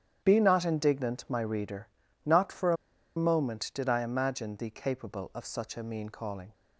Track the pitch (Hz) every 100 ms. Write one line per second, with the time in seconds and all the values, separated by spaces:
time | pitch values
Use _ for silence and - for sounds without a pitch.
0 | _ _ - 214 208 185 170 156 147 139
1 | 123 127 - 120 110 107 104 101 104 _
2 | _ _ 147 165 196 - 180 170 _ _
3 | _ 165 165 165 131 110 - - 127 120
4 | 120 123 135 127 107 107 113 - 139 127
5 | 110 101 92 117 - - 110 117 113 110
6 | 107 - 110 98 95 _ _